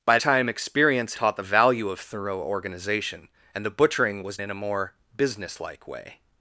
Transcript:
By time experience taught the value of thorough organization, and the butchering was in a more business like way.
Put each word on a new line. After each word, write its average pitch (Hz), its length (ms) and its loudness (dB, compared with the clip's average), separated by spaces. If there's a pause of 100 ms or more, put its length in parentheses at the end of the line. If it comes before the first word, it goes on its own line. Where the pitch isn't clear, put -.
By 117 140 6
time 131 300 4
experience 127 680 0
taught 107 200 2
the 101 60 -6
value 110 480 4
of 92 100 -6
thorough 101 400 -6
organization, 92 880 -4 (260)
and 104 100 -8
the 107 60 -2
butchering 107 540 2
was 98 160 -8
in 101 100 -6
a 98 40 -6
more 101 400 -4 (220)
business 107 440 -2
like 80 280 -12
way. 60 300 -14 (220)